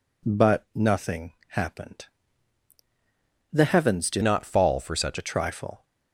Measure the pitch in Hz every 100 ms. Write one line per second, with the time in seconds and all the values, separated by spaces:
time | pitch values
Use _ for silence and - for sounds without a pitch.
0 | _ _ 113 104 110 104 _ 113 110 98
1 | - 85 82 _ _ - 82 - - -
2 | - _ _ _ _ _ _ _ _ _
3 | _ _ _ _ _ 151 151 185 151 92
4 | - 98 110 104 - 98 90 65 - 80
5 | 71 - - 92 82 - - - _ _
6 | _